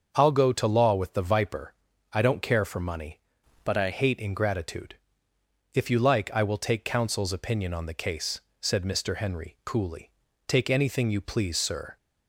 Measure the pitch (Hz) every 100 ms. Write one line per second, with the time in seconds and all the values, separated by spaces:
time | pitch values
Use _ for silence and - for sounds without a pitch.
0 | _ - 147 139 131 123 113 110 117 98
1 | 92 - 90 107 104 71 - _ _ _
2 | _ 107 120 131 - 113 98 98 87 82
3 | 76 - _ _ _ _ - 101 95 -
4 | 135 120 104 95 107 92 82 - - -
5 | _ _ _ _ _ _ _ - - 117
6 | 127 123 - 113 104 104 - 113 - 120
7 | 117 - 95 92 - 110 90 85 82 82
8 | 101 80 - - _ _ - 104 92 -
9 | - 92 104 87 80 _ - 120 92 80
10 | - _ _ _ - 135 - 131 139 -
11 | 117 101 - 120 95 80 - 78 - -
12 | _ _